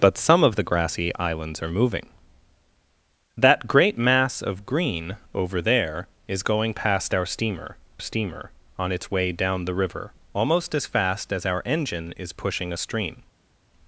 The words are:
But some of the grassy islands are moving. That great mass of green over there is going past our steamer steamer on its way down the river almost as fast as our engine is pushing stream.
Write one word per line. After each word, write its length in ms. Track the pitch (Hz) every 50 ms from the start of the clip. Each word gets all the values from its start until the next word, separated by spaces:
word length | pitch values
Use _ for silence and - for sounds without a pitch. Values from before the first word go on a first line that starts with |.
But 160 | - 98 -
some 260 | - - - 165 185 170
of 120 | 123 104
the 80 | - 90
grassy 520 | - 87 85 85 85 - - 85 85 -
islands 460 | - 87 85 82 80 80 78 78 -
are 80 | 82 82
moving. 380 | 82 98 120 123 113 - - - - - - _ _ _ _ _ _ _ _ _ _ _ _ _ _ _ _ _ _ _ _ _ _
That 300 | - 120 131 143 - -
great 320 | 107 - 139 170 208 - 117
mass 420 | 117 123 131 131 131 127 - -
of 240 | - - 95 95 101
green 500 | - 131 160 180 135 90 82 82 85 101 - - - -
over 280 | 101 92 90 95 90
there 460 | 85 110 127 123 90 78 78 80 90 _ _ _ _
is 140 | - 98 95
going 320 | - - 107 107 110 113 104
past 400 | - - 107 101 95 - - 104
our 120 | 92 90
steamer 520 | - - - 117 113 98 78 - - - - - - - -
steamer 520 | - - - 113 110 92 - - - - - - _ - -
on 140 | - 92 90
its 180 | 95 90 - -
way 220 | 101 92 92 92
down 340 | 85 87 95 95 95 92 90
the 80 | 90 90
river 380 | 92 95 90 - - 90 - - - - _ -
almost 420 | 98 113 139 165 175 165 - -
as 100 | 147 -
fast 460 | - - 107 95 92 107 104 - -
as 140 | 101 92 -
our 160 | 95 92 - -
engine 480 | 117 135 170 151 117 90 82 82 82 -
is 160 | - 90 - -
pushing 400 | - - 101 - - 90 87 87 -
stream. 440 | - - - 110 101 80 - - - _ _ _ _ _ _ _ _ _ _ _ -